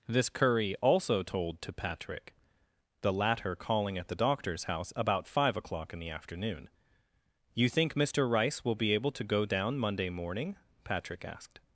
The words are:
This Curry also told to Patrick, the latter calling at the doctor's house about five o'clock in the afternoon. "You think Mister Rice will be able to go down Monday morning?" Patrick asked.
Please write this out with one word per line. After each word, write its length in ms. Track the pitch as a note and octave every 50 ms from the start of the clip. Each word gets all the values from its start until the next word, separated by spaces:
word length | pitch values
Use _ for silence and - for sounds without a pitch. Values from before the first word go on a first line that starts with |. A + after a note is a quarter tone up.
| _
This 220 | - A2+ B2+ A#2+ -
Curry 460 | _ - C#3 B2+ A#2+ A2+ G#2+ G2 F#2+ -
also 420 | - C3 E3 F#3 - - A#2 F#2+ F#2
told 380 | - - F#2+ F2 E2+ E2 -
to 120 | - - -
Patrick, 600 | - - - F2+ - - - F#2 - _ - _ _ _ _ _ _ _ _ _ _ _ _ _ _
the 120 | - G#2 F#2+
latter 420 | G2 G2+ A2 A#2 - - F#2+ F2
calling 420 | - - - A2+ G#2+ G#2 G2+ F#2+
at 100 | F2+ F2
the 80 | - F2+
doctor's 500 | E2+ A2+ C3 C#3+ - - G2+ E2 D#2+ -
house 260 | - F2 E2 F2 - -
about 320 | A#2 A2+ A2 G2+ F#2 -
five 280 | - - D3 C#3+ C3+ G2+
o'clock 380 | G#2+ - - - - D#2 - -
in 60 | E2+
the 100 | E2 E2
afternoon. 600 | D#2 D#2 - - E2+ E2 - - F2+ - - - _ _ _ _ _ _ _ _ _ _ _ _ _ _ _ _ _
"You 160 | A#2 B2 A#2+
think 260 | - D#3+ E3 D#3 -
Mister 320 | D3 D3 - - D3 C3+
Rice 380 | B2 A#2 A2 A2 C#3+ - - -
will 100 | B2 A2+
be 180 | G#2+ A2+ G#2 G#2
able 180 | G#2+ B2 C#3+
to 120 | - - A2
go 220 | G2+ G#2+ G#2 G#2+
down 320 | F#2+ G2+ F#2+ G2 A2+ C#3
Monday 320 | C#3 A#2 G#2 G2+ F#2+ F#2+ F2+
morning?" 460 | F2+ F2 E2+ E2+ F2+ G#2+ C#3+ F#3 G3 - _ _ _ _ _
Patrick 400 | - G#2 F2 - - F2+ - -
asked. 380 | E2+ D#2+ - - - _ - _ _ _